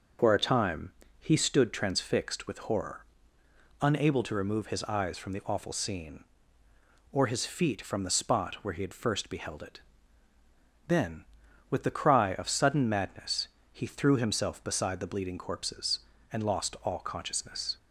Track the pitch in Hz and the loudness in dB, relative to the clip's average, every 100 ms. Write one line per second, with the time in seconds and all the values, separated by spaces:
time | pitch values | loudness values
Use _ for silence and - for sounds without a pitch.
0 | _ - 117 101 - 127 98 80 85 - | _ 4 6 6 4 2 2 -2 -10 -16
1 | - - - 156 - 147 110 - 101 87 | -20 -14 2 2 4 4 2 2 -2 -2
2 | - 110 - - - - - 107 80 - | 0 -2 -2 -8 -8 -10 -2 -2 -2 -12
3 | - _ _ _ _ _ _ - 143 147 | -18 _ _ _ _ _ _ -2 2 4
4 | 151 131 107 107 98 107 101 101 - 104 | 4 2 0 -2 0 -2 -2 -4 -2 -2
5 | 92 82 101 95 - 101 - - - 92 | -2 -4 -8 -6 -4 -4 -4 -6 -4 -6
6 | 80 - - _ _ _ _ - _ _ | -10 -16 -20 _ _ _ _ -20 _ _
7 | _ 139 123 123 - - 170 104 - 104 | _ 2 2 2 -4 0 0 0 -4 -4
8 | 92 - - 120 85 - 104 85 95 - | 0 0 2 2 2 -6 -6 -4 -6 -2
9 | 123 101 - 90 - 76 - - - _ | -2 -2 -4 -8 -8 -10 -14 -18 -20 _
10 | _ _ _ _ _ _ _ _ - 170 | _ _ _ _ _ _ _ _ 0 2
11 | 92 80 - - - - _ 131 - - | 2 -6 -16 -20 -20 -20 _ -2 -2 2
12 | 156 131 98 - 90 - 143 147 120 104 | 6 6 4 0 -4 2 4 4 2 2
13 | 95 - - - - _ _ - 113 - | -2 -8 -4 -4 -4 _ _ -10 -8 2
14 | 143 135 117 - 95 - - - 101 92 | 4 6 4 0 -2 -4 -4 -2 -2 -2
15 | 95 101 92 92 - 87 - - - - | -4 -4 -4 -6 -6 -6 -6 -6 -2 -4
16 | - _ _ 113 107 90 - - 104 90 | -4 _ _ -2 0 0 -2 -4 -4 -4
17 | - 87 - - - - - - _ | -6 -8 -6 -6 -6 -8 -6 -8 _